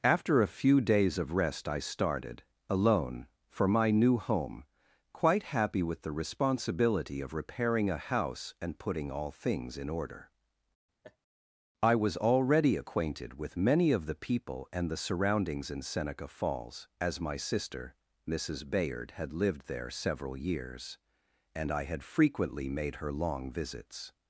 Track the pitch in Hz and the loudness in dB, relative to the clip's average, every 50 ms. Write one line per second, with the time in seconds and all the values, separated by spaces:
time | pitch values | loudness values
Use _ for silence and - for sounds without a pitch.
0 | - 123 151 175 - - 160 127 107 92 - - - 135 139 139 113 95 107 104 | 4 4 2 2 2 4 6 6 6 4 0 2 4 6 6 6 6 6 6 6
1 | 98 92 76 90 82 67 80 95 87 76 69 - - 73 76 73 69 - - - | 6 4 2 0 -2 0 2 2 2 2 0 -4 -6 -4 -4 -4 -4 -6 -4 -2
2 | 101 82 73 65 60 58 62 - _ _ _ _ _ - 98 95 98 113 110 90 | 0 0 0 -2 -4 -8 -12 -14 _ _ _ _ _ -2 0 4 6 6 4 4
3 | 69 64 62 60 64 - _ _ _ _ _ - 101 95 104 113 110 110 107 107 | 2 -2 -6 -10 -12 -14 _ _ _ _ _ 2 2 4 4 4 4 4 6 6
4 | 117 127 127 110 - - 110 87 71 60 53 55 69 _ _ _ _ _ _ _ | 6 6 4 2 2 0 0 0 0 -4 -8 -12 -14 _ _ _ _ _ _ _
5 | _ _ - - - 160 180 214 - - - 123 107 104 - 98 87 82 82 - | _ _ -4 2 2 4 4 2 -2 -2 0 0 0 2 2 0 0 0 -2 -4
6 | - 80 73 76 78 - - _ 139 135 131 123 - - 90 82 117 117 107 85 | -4 -6 -4 -4 -4 -6 -2 _ 0 0 0 0 -2 -4 0 2 2 2 2 0
7 | 69 - 71 69 67 65 80 78 73 - - - 120 117 117 113 104 98 85 73 | -2 -4 -6 -6 -6 -6 -6 -8 -8 -8 -6 -2 0 0 2 2 2 0 0 -2
8 | - - 131 117 87 67 62 - - - - _ 87 85 78 _ - 104 87 80 | -4 -2 -2 -2 -2 -2 -4 -8 -12 -14 -12 _ -8 -8 -8 _ -6 -4 -4 -2
9 | 73 71 65 73 76 73 - _ - 135 104 71 62 64 64 71 69 73 80 85 | -4 -4 -4 -6 -6 -6 -10 _ -4 -2 -2 -2 -4 -8 -8 -8 -6 -4 -4 -4
10 | 73 - - - - _ _ _ _ _ _ _ _ _ _ _ _ _ _ _ | -4 -6 -10 -16 -18 _ _ _ _ _ _ _ _ _ _ _ _ _ _ _
11 | _ - _ _ _ _ _ _ _ _ _ _ _ _ _ _ - 113 120 117 | _ -20 _ _ _ _ _ _ _ _ _ _ _ _ _ _ 4 4 4 6
12 | 104 104 85 - - 113 123 131 131 127 147 160 156 139 101 71 67 - - 104 | 4 2 2 2 4 4 4 4 4 4 4 6 6 4 2 2 -2 -2 -2 0
13 | 82 78 71 - - 57 62 69 76 73 - 87 92 117 143 170 180 156 127 95 | 0 0 -2 -6 -8 -12 -8 -8 -8 -6 -2 2 4 4 4 6 4 4 4 2
14 | 78 76 73 _ - - 123 - _ - 65 64 67 _ - 90 87 80 80 78 | 0 -4 -6 _ -2 -2 -2 -2 _ -6 -8 -8 -8 _ -2 -2 -2 0 -2 -4
15 | - - 92 87 98 101 104 107 95 82 73 71 71 - 73 69 69 - - 90 | -4 -4 -2 0 2 2 2 2 0 0 -2 -4 -4 -6 -8 -8 -8 -4 -4 -4
16 | 76 73 69 - 71 71 - - 101 82 69 62 58 60 - - - _ _ _ | -4 -4 -6 -8 -12 -14 -6 -4 -2 -2 -2 -4 -8 -12 -14 -18 -18 _ _ _
17 | 90 87 80 - 85 76 73 69 - - - 107 - - - 64 64 65 _ _ | -2 -2 -2 -2 -4 -4 -4 -4 -4 -2 -4 -4 -4 -6 -10 -12 -12 -12 _ _
18 | _ _ _ _ _ - 80 78 - - 78 65 69 69 71 98 87 71 62 60 | _ _ _ _ _ -4 -4 -4 -4 -6 -6 -8 -6 -2 -2 0 0 -2 -4 -8
19 | 58 - - - 82 69 73 82 101 101 80 69 - - 69 62 62 62 - - | -10 -12 -8 -8 -8 -6 -2 0 0 0 0 -2 -8 -8 -8 -6 -6 -8 -10 -4
20 | - - 78 64 69 67 65 67 71 90 87 71 62 64 62 65 - - - _ | -2 -2 -2 -2 -4 -8 -6 -4 -2 -2 -2 -2 -4 -10 -12 -14 -14 -14 -16 _
21 | _ _ _ _ _ _ _ _ _ _ _ 80 78 73 76 73 71 71 85 71 | _ _ _ _ _ _ _ _ _ _ _ -4 -2 -2 -2 -2 -2 -4 -6 -6
22 | - - - - 156 143 143 - 92 80 64 73 67 67 67 73 73 71 69 - | -8 -2 4 4 4 4 4 0 -2 -2 -2 -4 -4 -2 -2 -2 -2 -4 -6 -6
23 | 78 73 71 73 82 85 71 65 65 65 62 87 78 - - 60 - _ - - | -6 -4 -2 -2 -2 -2 -2 -4 -6 -6 -6 -6 -6 -6 -8 -12 -14 _ -14 -14
24 | - - _ _ _ | -14 -16 _ _ _